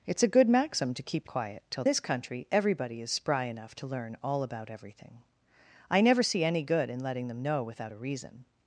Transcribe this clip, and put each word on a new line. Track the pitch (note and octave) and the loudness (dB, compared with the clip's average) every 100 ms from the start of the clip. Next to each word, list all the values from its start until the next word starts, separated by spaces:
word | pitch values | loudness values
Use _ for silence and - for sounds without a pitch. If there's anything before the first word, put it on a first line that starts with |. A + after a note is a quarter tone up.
| - | -4
It's | F3 | 2
a | A3+ | 6
good | B3+ A#3+ | 6 8
maxim | A#3+ D4+ - C3 | 6 4 -2 -4
to | B2+ | -4
keep | - D#3+ | -6 -6
quiet | - C3 G#2+ G#2 _ | -4 -6 -6 -10 _
till | - | -2
this | A3+ C#4+ | 0 0
country | - B2+ - B2 - | -2 -4 -2 -10 0
everybody | G3+ G#3 D#3+ B2 A#2 | 2 2 0 -4 -6
is | A#2 | -6
spry | - - C#3 B2 | -4 0 0 -2
enough | A2+ A2 - | -8 -12 -12
to | C3+ | -8
learn | C3 A2+ A2+ | -6 -8 -8
all | C3+ C#3 | -4 -2
about | B2+ A#2 A2 | -4 -8 -10
everything. | A2 G2+ - - A#2 _ _ _ _ _ - _ | -14 -16 -18 -20 -20 _ _ _ _ _ -20 _
I | F#3 | 6
never | A3+ B3 | 6 6
see | A#3 G3 | 4 2
any | D#3+ E3+ | 2 0
good | C#3 E3 B2 | 2 0 0
in | B2 | -4
letting | C3 B2+ B2 | -4 -4 -6
them | A#2 | -4
know | C#3 D3+ | -2 -2
without | A2+ A2+ A2 | -4 -8 -10
a | G#2 | -8
reason. | C3 C3+ - - B2+ _ | -6 -6 -8 -18 -20 _